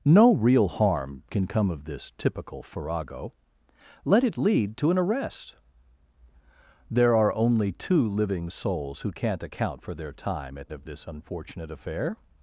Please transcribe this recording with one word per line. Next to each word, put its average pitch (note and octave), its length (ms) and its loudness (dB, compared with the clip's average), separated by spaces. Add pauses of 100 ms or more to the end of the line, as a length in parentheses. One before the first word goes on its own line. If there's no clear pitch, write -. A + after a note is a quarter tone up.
No G#3 300 8
real A#2+ 340 4
harm C#2+ 600 0
can G2 160 0
come G#2 240 0
of D2 160 -6
this D2 320 -10
typical - 460 -6
farrago. D#2 680 -8 (720)
Let G#3 200 4
it A#3 140 -2
lead B2+ 400 2
to D3 120 0
an F3+ 80 2
arrest! G3 580 -4 (1300)
There A#2+ 260 4
are G#2+ 180 4
only A2 380 2
two D3 380 0
living G2 400 0
souls E2 520 -6
who G#2 100 -4
can't G2+ 320 -4
account E2 400 -6
for F#2 100 -8
their D2+ 180 -8
time C#2 460 -6
at C#2 160 -12
of C#2+ 140 -14
this D2+ 220 -12
unfortunate D#2+ 640 -10
affair." G2+ 460 -6 (240)